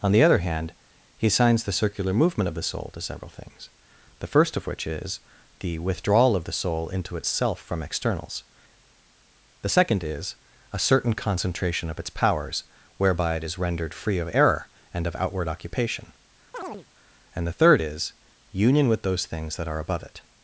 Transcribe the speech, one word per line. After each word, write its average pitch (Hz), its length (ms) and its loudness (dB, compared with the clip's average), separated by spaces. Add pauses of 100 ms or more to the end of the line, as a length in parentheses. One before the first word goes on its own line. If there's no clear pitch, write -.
On 98 80 4
the 107 120 8
other 160 160 6
hand, 82 340 -2 (440)
he 110 100 2
assigns 117 360 4
the - 80 -4
circular 95 420 0
movement 117 340 2
of 82 80 -4
the 82 80 -6
soul - 300 -6
to 80 80 -12
several - 280 -10
things: - 400 -18 (500)
the 82 80 -6
first 165 300 2
of 98 80 -4
which - 220 -6
is 80 320 -6 (400)
the 85 180 -4
"withdrawal 101 580 2
of 85 100 -2
the - 140 -6
soul 82 300 -2
into 90 280 -4
itself 98 420 -2
from 82 240 -6
externals"; - 600 -4 (1160)
the 98 140 -2
second 113 280 2
is 78 340 -6 (360)
"a 98 60 -4
certain 127 340 4
concentration 90 720 -2
of 80 120 -6
its - 100 -8
powers, 78 540 0 (340)
whereby 87 380 2
it 78 80 -4
is 80 160 -6
rendered 85 340 -2
free 101 240 -2
of 85 160 -4
error 120 360 4 (220)
and 85 140 -2
of 85 120 -4
outward 90 300 -2
occupation"; - 640 -6 (1200)
and 87 100 -2
the 85 140 -4
third 156 240 6
is 78 320 -6 (400)
"union 127 340 4
with 113 160 2
those 92 220 0
things 80 320 -6
that 80 120 -6
are 78 100 -4
above 80 240 -4
it." - 180 -18 (220)